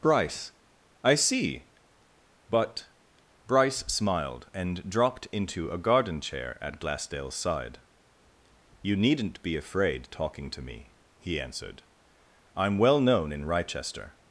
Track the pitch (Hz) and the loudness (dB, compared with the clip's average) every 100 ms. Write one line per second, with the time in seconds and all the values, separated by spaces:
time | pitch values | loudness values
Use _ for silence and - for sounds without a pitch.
0 | 156 143 78 - - _ _ _ _ _ | 6 6 4 -4 -12 _ _ _ _ _
1 | 123 147 - 262 117 64 - _ _ _ | 4 6 4 2 -2 -4 -14 _ _ _
2 | _ _ _ _ - 113 110 - - _ | _ _ _ _ 0 2 2 -4 -14 _
3 | _ _ _ _ - 131 135 131 - - | _ _ _ _ 2 4 4 0 -4 -2
4 | 104 87 69 62 - 95 90 90 98 107 | 0 0 -2 -8 -10 -6 -4 -4 -4 2
5 | 127 123 - 107 95 90 80 87 113 127 | 2 2 -8 -4 -4 -4 -4 -2 4 4
6 | 117 78 - 69 62 - 73 71 78 73 | 2 -4 -6 -8 -8 -8 -10 -6 -6 -6
7 | - 71 67 - 90 78 58 - _ _ | -6 -8 -8 -4 -4 -4 -6 -14 _ _
8 | _ _ _ _ _ _ _ - 98 101 | _ _ _ _ _ _ _ -8 -2 2
9 | 113 151 101 - 87 78 - 92 95 65 | 4 2 -2 -6 -6 -6 -4 0 0 0
10 | 62 - 78 - 71 - 64 57 - _ | -10 -6 -6 -6 -12 -10 -12 -14 -18 _
11 | _ _ 92 78 65 - 50 50 _ _ | _ _ -6 -4 -6 -10 -12 -16 _ _
12 | _ _ _ _ _ - 98 101 120 143 | _ _ _ _ _ -2 0 4 6 6
13 | 127 117 76 73 73 85 85 69 - - | 4 4 2 -4 -2 -2 -2 -6 -8 -12
14 | 50 - _ | -16 -18 _